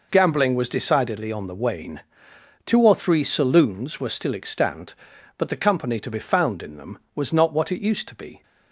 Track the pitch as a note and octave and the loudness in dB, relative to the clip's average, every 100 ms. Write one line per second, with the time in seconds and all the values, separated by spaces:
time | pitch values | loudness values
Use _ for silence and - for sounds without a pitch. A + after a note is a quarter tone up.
0 | _ F#3 F#3 D3 C3+ B2+ A#2+ B2 - D3 | _ 4 4 2 2 0 -2 -4 0 0
1 | A#2+ G#2+ A2 G#2+ F#2+ F#2 A#2+ F2 E2 D2+ | 0 -4 -6 -6 -6 -2 -2 -4 -10 -14
2 | _ _ - - _ _ - A#3+ A#3 - | _ _ -20 -20 _ _ 0 6 6 6
3 | - D#3+ C#3 - C3 E3 C3 F#2+ C#3+ - | 4 2 2 0 4 6 4 0 -8 -6
4 | B2+ - D3+ G2+ - - A#2+ D2 F2+ - | -6 -4 -4 -6 -8 0 0 -2 -16 -18
5 | - - - - D3 C3 G#3 F#3 B2+ A2+ | -20 -20 -20 -6 -4 0 0 0 -2 -4
6 | - G#2+ - F#3 D3 F#2 F2 D2 D#2 G#2+ | -4 -8 0 2 2 -2 -10 -12 -14 -14
7 | _ - C#3 D#3+ D#3+ D3 D3 F3+ G#3 G#3+ | _ -6 0 2 2 2 -2 -2 -2 -2
8 | - - D#2 - _ _ _ | -6 -12 -16 -16 _ _ _